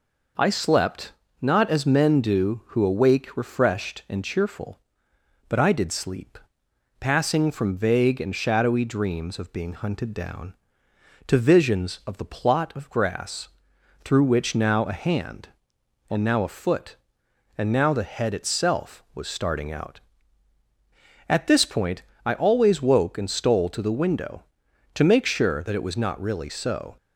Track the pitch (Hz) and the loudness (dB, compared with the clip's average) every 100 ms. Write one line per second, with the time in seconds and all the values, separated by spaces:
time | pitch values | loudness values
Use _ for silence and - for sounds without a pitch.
0 | _ _ _ - 175 - - 147 87 - | _ _ _ 0 0 0 2 2 2 -4
1 | - _ _ _ 127 185 220 156 143 135 | -18 _ _ _ 0 2 2 0 4 4
2 | 151 151 110 98 95 113 _ 120 98 98 | 6 4 2 2 2 -2 _ 0 0 4
3 | 131 131 - - 120 - 120 92 - - | 4 4 0 -10 -10 0 0 0 -8 -14
4 | - 101 98 - 202 - - - _ _ | -8 -6 -4 -2 -2 -6 -14 -16 _ _
5 | _ _ _ _ _ 110 160 170 82 - | _ _ _ _ _ 0 2 2 -2 -4
6 | - 95 - - _ _ _ _ _ _ | -8 -10 -12 -20 _ _ _ _ _ _
7 | 127 147 156 160 156 - 104 92 110 120 | -2 0 0 0 0 0 -4 0 2 4
8 | 123 127 92 92 - 110 120 120 120 104 | 2 0 -6 -4 0 2 2 0 -2 -2
9 | 101 82 82 - 90 92 85 85 104 101 | -2 -2 -8 -10 -10 -8 -8 -6 -6 -6
10 | 117 101 87 82 92 - _ _ _ _ | -6 -8 -10 -10 -14 -18 _ _ _ _
11 | _ _ - 131 117 180 135 98 90 - | _ _ 0 2 6 6 6 0 -2 -8
12 | - - 85 - 123 143 165 143 143 120 | -12 -10 -12 -2 0 0 -2 -10 -6 -2
13 | 95 - - - - _ _ _ _ _ | -2 -4 -12 -14 -16 _ _ _ _ _
14 | - 139 139 120 - 113 110 107 113 95 | 2 2 4 2 2 0 2 2 0 -4
15 | 170 156 82 57 - _ _ _ _ _ | -2 -2 -4 -14 -20 _ _ _ _ _
16 | _ 107 107 117 92 - 175 165 - - | _ -2 0 0 -2 -4 -2 -2 -4 -20
17 | _ _ _ _ _ - 107 123 147 135 | _ _ _ _ _ -4 -2 2 2 0
18 | 98 - 113 98 - - 175 160 - - | -4 -6 -4 -4 -6 -2 0 -2 -6 -20
19 | _ - 71 - 92 76 73 78 - - | _ -14 -12 -4 -4 -2 -6 -10 -12 -16
20 | _ _ _ _ _ _ _ _ _ _ | _ _ _ _ _ _ _ _ _ _
21 | _ _ - 165 - 294 - - 90 92 | _ _ -4 -2 2 2 2 -2 -2 -4
22 | _ _ 117 123 180 240 220 165 131 127 | _ _ -6 0 2 4 4 4 4 4
23 | 101 - 98 - 123 107 87 - 104 117 | 2 -4 -6 -2 2 2 0 -4 -4 -2
24 | 180 156 - - _ _ _ _ _ - | -2 -2 -4 -12 _ _ _ _ _ 2
25 | 156 247 - - 107 73 87 104 90 90 | 4 6 2 0 0 0 -4 -4 -4 -4
26 | 107 - 101 95 73 - 127 92 - - | -4 -4 -6 -6 -8 -8 -6 -6 -10 -18
27 | _ | _